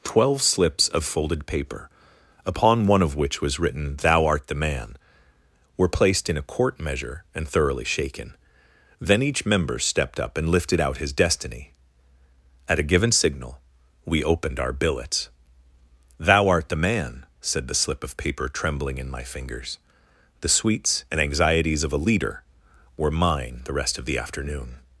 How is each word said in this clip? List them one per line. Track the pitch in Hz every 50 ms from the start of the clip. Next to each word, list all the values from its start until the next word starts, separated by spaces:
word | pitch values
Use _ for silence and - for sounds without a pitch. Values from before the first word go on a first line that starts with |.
| _
Twelve | - - 113 117 139 139 139
slips | - - - - 90 80 - - - -
of | - 80 76
folded | - - 78 78 78 - 76 71
paper, | - - 73 69 - - - - - _ _ _ _ _ _ _ _ _ _ _
upon | 95 95 - - 110 113 117 107
one | 98 101 98
of | 90 76 69
which | 71 73 71 - -
was | - 71 67 -
written | 87 73 64 71 73 71 71
"Thou | 71 - 80 82 82 80
art | 78 76 73 -
the | - 76
man," | 73 78 78 71 62 55 53 55 - _ _ _ _ _ _ _ _ _ _ _ _ _ _ _
were | - 92
placed | 90 - - 107 95 92 - - -
in | 80
a | 76
quart | 71 - - - 123 131 - -
measure, | 82 76 67 64 65 60 67 - - _ _
and | 80 80
thoroughly | 73 - 90 76 71 65 62 60
shaken; | - - - - 67 - - 58 58 - _ _ _ _ _ _ _ _ _ _ _ _ _
then | - - 101 110
each | 135 147 135 - -
member | 104 107 95 82 67 60 57
stepped | - - - - 69 - - -
up | 60 60 _
and | - 80 80
lifted | 87 90 - - 92 82
out | 78 67 65
his | - 78 71 69
destiny. | - 87 82 - - - - - - - _ _ _ _ _ _ _ _ _ _ _ _ _ _ _ _ _ _ _ _
At | - 87 -
a | 76 73
given | 90 87 110 117 -
signal | - - 80 69 67 62 60 - - _ _ _ _ _ _ _ _ _
we | 82 82 78 -
opened | 78 85 85 - 67 64 -
our | 64 62 64
billets. | 67 80 80 69 60 62 - - - - - _ _ _ _ _ _ _ _ _ _ _ _ _ _ _ _ _ -
"Thou | 80 95 98 101 101 95
art | 90 82 73
the | - -
man," | 78 85 95 113 - 73 60 60 64 - _ _ _
said | - - - - 65 64
the | -
slip | - - - - - -
of | - -
paper | - - 73 71 - 65 65
trembling | - - - 80 73 69 69 69 65
in | 64 65 65
my | 65 62 62
fingers. | - - 65 65 60 58 57 - - - _ _ _ _ _ _ _ _ _ _ _ _ _
The | - -
sweets | - - - 110 107 - - - - - - _
and | - 80
anxieties | 73 71 71 76 85 80 82 82 80 80 78 73 -
of | 69 73
a | 71 76
leader | 113 113 90 62 50 50 - _ _ _ _ _ _ _ _ _ _ _
were | - 78 76
mine | 76 80 90 87 78 71 60 57 62 60 64
the | - 69
rest | 71 - - -
of | - 65
the | 71 67
afternoon. | 60 62 - - 71 69 73 73 69 62 60 62 - _ _ _ _